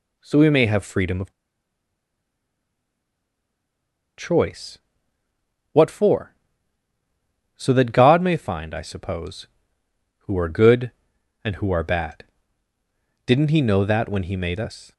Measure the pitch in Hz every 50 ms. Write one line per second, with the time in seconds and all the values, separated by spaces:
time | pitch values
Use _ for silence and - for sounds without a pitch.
0 | _ _ _ _ _ - - 147 151 156 147 135 120 104 107 104 - - - 101
1 | 92 87 90 90 98 _ _ _ _ _ _ _ _ _ _ _ _ _ _ _
2 | _ _ _ _ _ _ _ _ _ _ _ _ _ _ _ _ _ _ _ _
3 | _ _ _ _ _ _ _ _ _ _ _ _ _ _ _ _ _ _ _ _
4 | _ _ _ - - - 175 151 98 87 - - - - - _ _ _ _ _
5 | _ _ _ _ _ _ _ _ _ _ _ _ _ _ _ 147 160 151 - -
6 | 208 202 139 - - - _ _ _ _ _ _ _ _ _ _ _ _ _ _
7 | _ _ _ _ _ _ _ _ _ _ _ _ - - 123 127 127 117 107 123
8 | 123 139 165 175 180 185 170 151 - - 90 78 78 - 80 78 78 - - 92
9 | - - 87 85 82 82 - - - _ _ _ _ _ _ _ _ _ _ _
10 | _ _ _ _ _ - 101 90 87 82 78 - 110 113 123 123 123 120 _ _
11 | _ _ _ _ _ _ _ _ _ 113 101 - 107 95 90 82 80 - 90 85
12 | 82 80 - _ - _ _ _ _ _ _ _ _ _ _ _ _ _ _ _
13 | _ _ _ _ _ - 123 135 156 147 156 160 139 110 98 98 101 98 107 110
14 | 117 - 104 98 85 82 95 92 90 87 87 95 117 - - - - - _